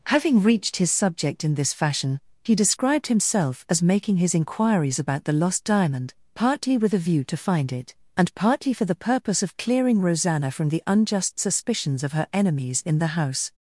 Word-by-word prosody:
Having 290 Hz, -, +4 dB
reached 225 Hz, -1 st, +2 dB
his 180 Hz, -4 st, +2 dB
subject 165 Hz, -5 st, 0 dB
in 155 Hz, -1 st, 0 dB
this 145 Hz, -2 st, 0 dB
fashion, 140 Hz, -3 st, -2 dB, 0.2 s
he 230 Hz, -, +3 dB
described 255 Hz, +8 st, +2 dB
himself 200 Hz, -, +1 dB
as 180 Hz, -1 st, +2 dB
making 195 Hz, +3 st, +2 dB
his 175 Hz, 0 st, +1 dB
inquiries 170 Hz, -4 st, 0 dB
about 140 Hz, 0 st, -4 dB
the 150 Hz, -, -1 dB
lost 175 Hz, +5 st, +1 dB
Diamond, 155 Hz, -, 0 dB, 0.2 s
partly 260 Hz, +2 st, 0 dB
with 220 Hz, -2 st, +1 dB
a 190 Hz, -6 st, 0 dB
view 165 Hz, -6 st, 0 dB
to 160 Hz, +2 st, -5 dB
find 145 Hz, -6 st, -2 dB
it, 125 Hz, 0 st, -9 dB, 0.2 s
and 180 Hz, -2 st, +2 dB
partly 255 Hz, -, +1 dB
for 225 Hz, -1 st, -2 dB
the 185 Hz, -2 st, -1 dB
purpose 225 Hz, -3 st, -1 dB
of 185 Hz, -5 st, -5 dB
clearing 245 Hz, -3 st, +1 dB
Rosanna 160 Hz, -5 st, 0 dB
from 155 Hz, +1 st, -2 dB
the 165 Hz, +2 st, -2 dB
unjust 205 Hz, -1 st, +1 dB
suspicions 175 Hz, -, -1 dB
of 145 Hz, +1 st, -5 dB
her 155 Hz, 0 st, -2 dB
enemies 140 Hz, -10 st, 0 dB
in 155 Hz, -2 st, +1 dB
the 165 Hz, -1 st, -1 dB
house. 145 Hz, -5 st, -2 dB
180 Hz, 190 wpm, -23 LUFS, 150-215 Hz, 0.2 s, Having